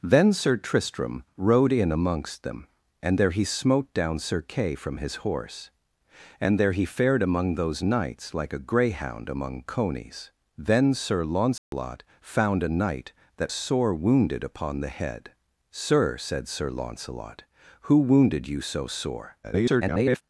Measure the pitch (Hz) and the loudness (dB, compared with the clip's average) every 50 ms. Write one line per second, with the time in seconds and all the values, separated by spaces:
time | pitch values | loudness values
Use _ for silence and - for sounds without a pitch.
0 | - 87 107 143 185 214 202 - - 147 127 104 - - - 120 - - - - | 4 6 6 6 6 6 4 4 2 0 0 0 -2 0 0 0 0 -2 -6 -6
1 | 67 60 60 64 - _ _ - 92 107 117 123 139 131 135 123 98 85 78 80 | -6 -6 -6 -10 -14 _ _ -2 2 4 6 6 4 4 2 2 2 2 2 2
2 | 87 90 85 76 71 - - - - 65 57 57 - _ _ _ _ _ _ _ | 0 0 0 -2 -6 -8 -14 -10 -10 -10 -10 -10 -16 _ _ _ _ _ _ _
3 | - 85 95 90 104 92 85 104 101 - - - - 131 131 139 135 _ _ - | 0 0 2 4 4 2 4 0 -2 -2 -2 -2 2 2 2 2 0 _ _ -2
4 | 85 80 80 76 - - 95 85 78 - - 143 113 85 71 - - 76 69 64 | -2 0 -2 -4 -4 -4 -4 -4 -4 -4 -4 -4 -2 -2 -4 -6 -6 -8 -8 -6
5 | 73 67 - - - 107 82 67 57 - - - - - _ _ _ _ _ _ | -8 -8 -8 -6 -4 -4 -4 -4 -6 -10 -14 -18 -18 -20 _ _ _ _ _ _
6 | _ _ _ - - - - _ - 95 104 95 104 98 90 95 95 - - - | _ _ _ -20 -20 -20 -10 _ 0 2 4 4 4 2 4 2 -2 -2 0 0
7 | 123 131 135 123 98 90 87 87 90 92 82 76 85 80 76 69 87 98 117 120 | 2 2 2 2 2 2 2 2 0 0 0 0 -2 -2 -2 0 0 0 0 0
8 | 87 65 57 - - - - 82 76 73 - 71 67 - 110 120 123 117 98 78 | -2 -4 -8 -12 -14 -8 -6 -6 -6 -4 -6 -10 -4 0 2 2 2 2 -2 -4
9 | 73 65 57 57 57 - 65 69 69 65 65 65 65 - - 127 110 90 69 60 | -8 -8 -8 -10 -10 -8 -6 -6 -6 -6 -8 -10 -12 -8 -4 -2 -2 -2 -2 -4
10 | 55 55 - - - - _ _ _ _ _ - 76 107 107 123 135 139 135 - | -8 -12 -16 -18 -20 -20 _ _ _ _ _ -8 0 2 4 4 4 4 2 0
11 | - - 107 90 82 78 85 92 110 127 123 - _ _ 71 67 64 62 60 - | -2 -2 0 0 0 0 0 2 2 0 0 -4 _ _ -8 -8 -6 -8 -10 -14
12 | - _ _ _ _ - - 117 107 104 98 92 87 78 80 85 107 98 73 64 | -18 _ _ _ _ -4 0 0 2 2 2 2 0 0 0 0 0 0 -2 -6
13 | - - _ _ _ _ _ - 85 - - - - - 139 127 123 110 90 78 | -10 -16 _ _ _ _ _ -6 -6 -4 -4 -8 -2 0 0 2 2 2 0 2
14 | 78 107 131 139 104 67 67 60 67 65 _ - 82 73 71 69 71 69 - - | 2 4 4 4 4 2 0 -4 -6 -8 _ -6 -6 -4 -4 -4 -6 -6 -6 -6
15 | 92 69 57 55 _ - _ _ _ _ _ _ _ _ - - - - 147 151 | -6 -6 -6 -10 _ -20 _ _ _ _ _ _ _ _ -12 -10 0 2 4 4
16 | 113 69 62 - - - 87 67 60 - - - 76 67 62 64 64 60 57 - | 4 2 -2 -6 -6 -6 -6 -6 -6 -8 -6 -4 -4 -4 -4 -6 -8 -8 -10 -12
17 | - - 64 60 53 55 - - - _ _ _ - - - _ - - 147 151 | -12 -12 -10 -12 -12 -14 -16 -20 -20 _ _ _ -20 -20 -20 _ 2 4 4 4
18 | 143 123 135 139 135 104 80 71 64 65 71 71 69 - - 76 67 64 - - | 6 6 6 8 8 6 4 0 -4 -4 -6 -6 -6 -6 -6 -6 -6 -6 -8 -6
19 | - 76 60 57 55 - - _ - 53 - 98 113 123 139 123 98 98 82 98 | -6 -6 -6 -8 -10 -14 -18 _ -10 -2 0 0 2 2 2 2 2 0 0 2
20 | 120 131 123 - _ | 2 2 0 0 _